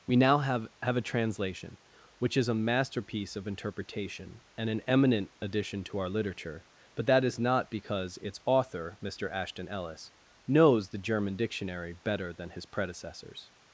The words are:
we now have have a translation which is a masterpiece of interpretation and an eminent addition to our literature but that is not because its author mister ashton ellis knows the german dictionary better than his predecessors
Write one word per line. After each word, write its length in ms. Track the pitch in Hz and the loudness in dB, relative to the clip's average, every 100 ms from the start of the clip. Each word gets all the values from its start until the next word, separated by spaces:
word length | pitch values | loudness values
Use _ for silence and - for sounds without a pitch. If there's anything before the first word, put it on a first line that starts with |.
| - | 4
we 80 | |
now 240 | 123 131 143 | 6 8 6
have 280 | 139 123 110 _ | 4 0 -2 _
have 160 | 123 123 | 0 0
a 40 | |
translation 760 | 113 120 113 104 95 92 - - _ - - _ | 0 0 0 0 -4 -4 -12 -16 _ -20 -20 _
which 200 | 123 139 | 0 2
is 100 | 120 | 2
a 80 | |
masterpiece 800 | 110 113 123 135 123 104 107 98 | 2 2 2 0 -4 -4 -6 -4
of 120 | 104 101 | -6 -6
interpretation 920 | 98 107 101 98 107 98 - 92 113 _ - | -6 -6 -6 -8 -6 -6 -8 -14 -16 _ -6
and 120 | 110 | -2
an 120 | 110 | -2
eminent 460 | - 131 135 113 95 _ | 2 6 6 4 0 _
addition 420 | 107 104 98 101 | -4 -2 -2 -6
to 140 | 92 101 | -6 -4
our 120 | 92 | -2
literature 560 | 104 101 90 82 76 _ _ - | -2 -2 -6 -12 -12 _ _ -12
but 140 | - 117 | -4 4
that 180 | 131 | 4
is 140 | 127 117 | 4 0
not 320 | 120 127 - | 0 0 0
because 480 | 110 - 101 92 - | -8 -4 -4 -4 -8
its 180 | 101 - - | -10 -6 2
author 500 | 131 123 87 85 95 | 2 2 -8 -10 -8
mister 260 | 101 - 95 | -10 -6 -6
ashton 400 | 92 90 - 87 | -4 -6 -8 -8
ellis 440 | 98 85 80 - _ _ _ - | -8 -8 -10 -16 _ _ _ 2
knows 400 | 143 160 117 98 | 8 8 6 2
the 100 | 101 | -8
german 380 | 95 110 101 95 | -2 0 0 -2
dictionary 560 | 113 - 95 90 85 | -4 -4 -6 -6 -10
better 400 | 85 107 101 90 | -6 -4 -4 -6
than 200 | 82 87 | -8 -10
his 120 | 90 | -12
predecessors 880 | - - 92 87 85 - - - - _ _ | -8 -4 -4 -6 -14 -14 -16 -18 -20 _ _